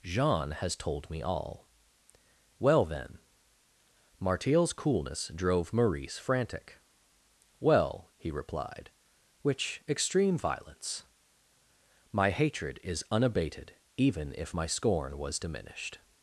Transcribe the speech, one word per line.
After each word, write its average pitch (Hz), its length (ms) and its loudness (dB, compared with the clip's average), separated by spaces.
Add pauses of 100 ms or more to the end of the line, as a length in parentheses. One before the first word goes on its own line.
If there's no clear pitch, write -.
"Jean 87 480 0
has 87 240 -4
told 73 340 -4
me 78 120 -6
all." - 460 -4 (920)
"Well, 135 260 6
then?" 76 340 -8 (1000)
Martial's 127 540 2
coolness 85 600 -2
drove 90 380 2
Maurice 95 440 2
frantic. - 640 -4 (800)
"Well," 123 580 2
he - 140 -6
replied, - 600 -6 (500)
which - 460 -2
extreme 185 500 2
violence, - 680 -4 (1080)
"my 98 200 4
hatred 90 520 -2
is 87 280 -4
unabated 98 640 0 (220)
even 80 400 0
if 82 180 -8
my 82 140 -2
scorn 73 500 0
was 71 220 -4
diminished. 60 600 -10 (240)